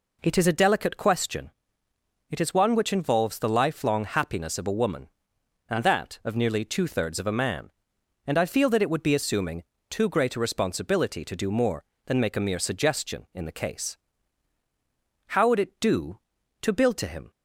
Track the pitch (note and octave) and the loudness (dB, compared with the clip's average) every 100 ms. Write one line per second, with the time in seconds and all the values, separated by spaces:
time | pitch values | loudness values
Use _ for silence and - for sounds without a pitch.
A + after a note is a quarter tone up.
0 | _ _ E3 G3 F3 D#3 G3 G#3 - - | _ _ 0 2 2 4 4 4 -2 0
1 | G#3 F3 - D#2 C#2 _ _ _ _ _ | 0 0 -2 -8 -12 _ _ _ _ _
2 | _ _ _ D#3 E3 F#3 G#3 A3+ G#3 G3 | _ _ _ -4 0 2 4 2 2 0
3 | D#3 A2+ A2 - A2+ A2+ C#3+ - B2 G#2+ | 2 2 2 -2 0 2 2 0 0 0
4 | G#2 D#3 D3+ G2 D#2+ - F#2+ G2+ A#2 C#2+ | 0 -4 -2 -6 -6 -6 -4 0 -2 -2
5 | C2+ _ _ _ _ _ _ A2+ D3+ C3 | -12 _ _ _ _ _ _ 0 2 0
6 | - - A2+ A2+ A#2 G#2+ A2 - F3 - | -4 -10 -6 0 0 0 -2 -2 0 0
7 | E2 D#2+ G2 A2 C3 D#2 G#1 _ _ _ | -2 -2 -2 0 -2 -4 -10 _ _ _
8 | _ _ - D3 F3 C4+ C#4 A3 F#3 D#3+ | _ _ -2 0 2 2 4 4 2 0
9 | D#3 C#3+ - G#2 F2+ E2 - _ _ - | 2 2 2 -2 -2 -6 -12 _ _ -2
10 | A3 E3 B2+ A#2+ A#2 - F#2+ - G2+ F#3+ | 0 2 0 0 -2 0 -2 -2 0 0
11 | A#2+ E2+ D2+ F2+ G2 A2 A#2 D2+ _ _ | 0 -4 -8 -4 -2 2 0 -2 _ _
12 | - C3 G#2+ G#2 G2+ F2 - F#2+ D3 - | -2 0 2 0 -2 -2 -4 0 0 0
13 | - B1 - F#2 D#2+ - F#2+ - - - | -8 -10 -12 -10 -10 -6 -8 -6 -10 -10
14 | _ _ _ _ _ _ _ _ _ _ | _ _ _ _ _ _ _ _ _ _
15 | _ _ _ F#3+ A3+ A3 G3 _ A3+ A#2+ | _ _ _ 2 4 4 0 _ 2 2
16 | D2 G2 _ _ _ _ - G3 C4 - | 0 -14 _ _ _ _ -2 2 2 2
17 | F2+ D#2+ A1 _ | -8 -8 -14 _